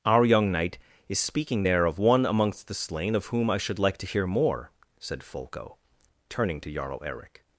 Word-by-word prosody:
"Our 115 +2 +6
young 105 -4 +5
knight 85 0 -2 0.3
is - - 0
speaking 130 -10 -1
there 90 -2 +4
of 85 +2 -1
one 125 +5 +6
amongst 105 -3 0
the - - -6
slain 90 +8 -3
of 100 - -2
whom 120 -1 0
I 105 - +2
should 100 - -4
like 100 -1 +2
to 95 - -9
hear 100 0 -1
more," 90 - 0 0.3
said - - -9
Folko, 65 - -12 0.5
turning 75 - -2
to 75 - -10
Jarl 70 -2 -7
Eric. - - -11
100 Hz, 200 wpm, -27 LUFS, 90-115 Hz, 0.5 s, Our